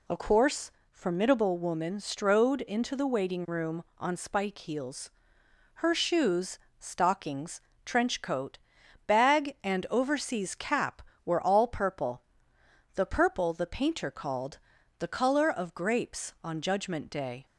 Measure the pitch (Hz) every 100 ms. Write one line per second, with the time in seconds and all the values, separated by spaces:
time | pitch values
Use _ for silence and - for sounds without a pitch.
0 | _ 170 - 214 277 - - _ _ -
1 | 190 175 226 254 202 175 170 160 165 202
2 | - - 202 208 247 277 - 208 240 262
3 | 277 240 185 180 170 170 160 165 - _
4 | 170 175 - 202 202 - - 151 127 143
5 | - _ _ _ _ _ _ - 330 339
6 | - 339 247 175 185 - _ _ - -
7 | 180 190 160 139 165 - _ _ - 240
8 | 240 - - 139 135 - _ _ - -
9 | - 214 254 302 285 - 196 190 - 220
10 | 262 285 - 226 185 - - 285 139 -
11 | - _ - 170 180 202 240 - 190 -
12 | 127 123 _ _ _ _ _ _ _ -
13 | 190 - 359 - 170 165 175 - 285 320
14 | 147 - 147 131 135 - _ _ _ _
15 | 170 - 254 285 311 - 175 - 185 240
16 | - - - _ 165 160 165 196 196 160
17 | - 151 131 123 -